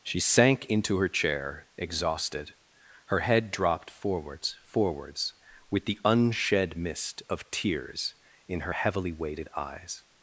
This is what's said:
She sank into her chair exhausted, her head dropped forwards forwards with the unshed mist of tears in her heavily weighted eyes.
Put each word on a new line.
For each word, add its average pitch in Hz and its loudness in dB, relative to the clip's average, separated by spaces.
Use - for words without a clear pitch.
She - -6
sank 127 6
into 107 2
her 92 2
chair 71 -2
exhausted, 80 -4
her 95 0
head 113 2
dropped 87 0
forwards 76 -6
forwards 71 -2
with 98 0
the 104 -4
unshed 107 4
mist 85 -4
of - -4
tears - -4
in 87 -4
her 87 -6
heavily 92 -2
weighted 78 -6
eyes. 71 -10